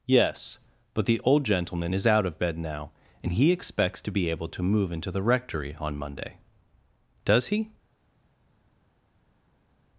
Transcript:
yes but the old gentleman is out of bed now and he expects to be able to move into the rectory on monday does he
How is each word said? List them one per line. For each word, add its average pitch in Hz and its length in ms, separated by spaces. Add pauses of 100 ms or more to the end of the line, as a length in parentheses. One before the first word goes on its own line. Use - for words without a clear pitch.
yes 110 500 (380)
but 104 100
the 113 140
old 143 260
gentleman 87 480
is 98 140
out 107 180
of 85 160
bed 85 180
now 76 360 (320)
and 85 80
he 123 180
expects 104 520
to 107 100
be 92 180
able 80 180
to - 140
move 95 300
into 82 180
the 95 120
rectory 95 520
on 76 240
monday 71 400 (880)
does 113 240
he 214 240 (2250)